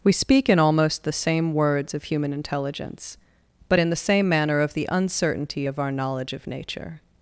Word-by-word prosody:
We 200 - +6
speak 270 +7 +3
in 200 - +7
almost 155 0 +3
the 155 - -2
same 165 +1 0
words 145 -1 0
of 150 - -7
human 145 -2 -2
intelligence, 145 -1 -7 0.5
but 185 - +5
in 170 -1 +3
the 170 - 0
same 200 +3 +2
manner 150 -3 +2
of 150 0 -1
the 155 - -3
uncertainty 165 -6 -1
of 140 +1 -5
our 140 -1 -2
knowledge 135 -1 -4
of - - -12
nature. 80 -1 -10
150 Hz, 190 wpm, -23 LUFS, 145-165 Hz, 0.5 s, in